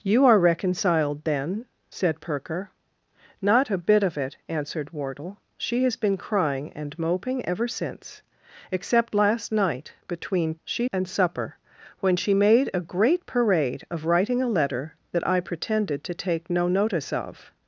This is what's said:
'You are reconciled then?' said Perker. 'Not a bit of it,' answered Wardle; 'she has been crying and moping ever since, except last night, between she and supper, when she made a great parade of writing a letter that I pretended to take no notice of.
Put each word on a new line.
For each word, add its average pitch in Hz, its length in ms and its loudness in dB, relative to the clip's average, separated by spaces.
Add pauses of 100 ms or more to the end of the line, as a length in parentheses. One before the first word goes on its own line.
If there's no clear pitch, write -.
'You 233 220 4
are 226 140 8
reconciled 165 840 2
then?' 160 400 -2 (220)
said - 340 -2
Perker. 165 500 -6 (680)
'Not 226 300 2
a 208 80 0
bit 208 240 4
of 175 160 -2
it,' 139 200 -4 (120)
answered 151 420 -4
Wardle; 147 460 -8 (200)
'she 240 260 -2
has 247 120 0
been 196 220 0
crying 147 560 -2
and 147 240 -8
moping 180 480 -2
ever 196 220 -2
since, - 560 -8 (480)
except 226 420 0
last 208 380 0
night, 175 420 -2 (140)
between 165 580 -2
she - 260 -4
and 185 160 -2
supper, 170 480 -2 (460)
when 185 140 4
she 196 200 0
made 220 360 4
a 185 80 -2
great 214 460 0
parade 165 640 0
of 160 160 -6
writing 208 360 2
a 247 80 -2
letter 151 440 0 (180)
that 175 140 0
I 180 140 2
pretended 180 640 -4
to 180 100 -6
take 170 380 -4
no 175 160 2
notice 190 440 0
of. 113 400 -6 (160)